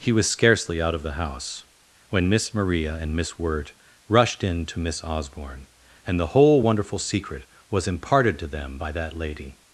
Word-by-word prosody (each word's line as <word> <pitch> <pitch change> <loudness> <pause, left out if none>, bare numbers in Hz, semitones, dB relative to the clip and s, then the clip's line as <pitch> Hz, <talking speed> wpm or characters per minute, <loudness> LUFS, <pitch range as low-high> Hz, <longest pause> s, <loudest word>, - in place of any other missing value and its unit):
He 120 - +1
was 110 -3 +4
scarcely 105 -8 +4
out 85 0 0
of 80 - -7
the 80 - -6
house, 75 -3 -7 0.4
when 90 -1 +1
Miss 110 +3 +1
Maria 85 -6 -1
and 80 0 -5
Miss 85 -1 -4
Wirt 80 -4 -4 0.3
rushed 115 -1 +4
in 85 -4 -2
to 85 - -8
Miss 85 0 -4
Osborne, 70 -4 -9 0.4
and 90 -2 -1
the 85 - 0
whole 145 0 +7
wonderful 105 -3 0
secret - - -4 0.2
was - - -1
imparted 110 +6 +2
to 85 - -7
them 70 -3 -10
by 75 +2 -7
that 80 0 -6
lady. 75 -3 -9
85 Hz, 185 wpm, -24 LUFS, 75-100 Hz, 0.4 s, whole